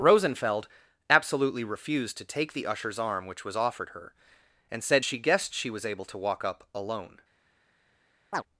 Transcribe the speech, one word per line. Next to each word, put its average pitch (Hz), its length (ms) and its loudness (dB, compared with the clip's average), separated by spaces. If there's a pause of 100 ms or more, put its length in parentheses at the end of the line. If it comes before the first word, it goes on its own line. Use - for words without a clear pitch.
Rosenfeld 135 640 4 (420)
absolutely 139 540 4
refused 113 540 -4
to - 80 -12
take 151 280 -6
the 139 120 -6
usher's 107 320 -4
arm 101 300 -4
which - 180 -12
was 101 100 -8
offered 113 340 -2
her, - 260 -16 (560)
and 117 120 -8
said 135 220 4
she 135 140 -4
guessed 151 360 0
she - 180 -6
was 107 140 -6
able 98 200 -4
to - 120 -12
walk 98 280 -2
up - 280 -6
alone. 101 460 -6 (1400)